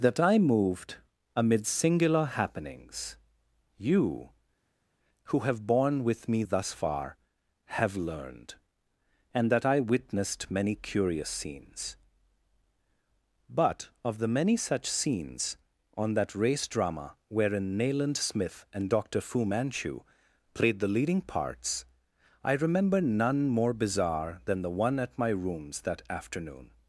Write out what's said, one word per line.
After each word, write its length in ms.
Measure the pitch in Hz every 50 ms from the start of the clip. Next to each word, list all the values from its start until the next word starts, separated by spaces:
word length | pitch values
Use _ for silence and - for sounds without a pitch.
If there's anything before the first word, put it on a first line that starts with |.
That 180 | 117 123 - -
I 200 | 165 185 214 226
moved 560 | 190 143 117 107 98 92 90 - - - - - _ _ _ _ _ _ _
amid 320 | 120 117 113 113 107 107
singular 580 | - - - - 165 170 170 170 160 160 156 156
happenings, 920 | 135 - 117 104 - - - - 71 - - - - - - - - - - _ _ _ _ _ _ _ _ _ _ _
you, 540 | - 95 127 180 202 143 90 69 58 62 - - _ _ _ _ _ _ _ _ _ _ _ _ _ _ _ _ _ _
who 120 | - - 139 107
have 220 | 135 123 110 107 104
borne 340 | 120 127 135 143 143 139
with 260 | 123 117 113 - - -
me 140 | 113 113
thus 320 | 110 92 98 95 98 -
far, 460 | - - - 80 73 71 69 67 - _ _ _ _ _ _ _ _ _ _
have 320 | - - - 113 101 95
learned, 560 | 98 85 82 80 76 67 65 62 58 57 - - _ _ _ _ _ _ _ _ _ _ _ _ _ _ _ -
and 180 | 123 117 113
that 140 | 120 117 117
I 140 | 135 139 143
witnessed 680 | 127 107 117 127 - - - 98 98 - - - - -
many 260 | 92 95 101 104 107
curious 520 | - - - - 104 98 90 82 78 -
scenes; 680 | - - - - 78 71 67 58 - - - - - - _ _ _ _ _ _ _ _ _ _ _ _ _ _ _ _ _ _ _ _ _ _ _ _ _ _ _ _ _ _ -
but 400 | 123 139 165 104 80 - - - _ _
of 160 | - 120 110
the 100 | 110 113
many 280 | 113 117 135 165 208 233
such 340 | 226 - - 143 127 - -
scenes 680 | - - - 156 127 90 73 64 62 62 - - - _ _ _ _ _ _ _ _
on 160 | - 107 110 107
that 200 | 107 101 - -
race 340 | 98 107 120 139 143 -
drama 500 | - - 117 98 87 80 76 71 71 - _ _
wherein 480 | _ 104 110 107 101 101 101 98 95 95
Nayland 400 | 104 120 135 139 143 143 143 143
Smith 500 | - - - - 107 92 82 - - - _
and 160 | - 101 98
Doctor 320 | 92 113 107 101 - - 104
Fu 240 | - - - 123 117
Manchu 560 | 101 98 110 131 139 123 - - 80 65 58 - _ _ _ _ _ _ _ _ _ _
played 260 | - 110 117 110 98
the 140 | 104 98 101
leading 260 | 113 139 160 180 190
parts, 640 | - - - 87 71 64 62 - - - - - - _ _ _ _ _ _ _ _ _ _ _ -
I 80 | - 139
remember 480 | 139 160 165 170 185 202 196 190 190
none 480 | 180 131 107 107 113 123 139 143 143 139
more 240 | 120 113 117 120 120
bizarre 680 | 110 117 104 95 98 90 85 80 80 80 82 87 90 -
than 160 | - 98 95
the 120 | 90 87 87
one 260 | 92 107 123 139 135
at 180 | 123 - _
my 140 | - 120 113
rooms 500 | 107 92 90 92 87 80 76 73 71 -
that 200 | - 92 85 - -
afternoon. 640 | - 92 85 - - - 92 82 78 67 65 62 58 _ _ _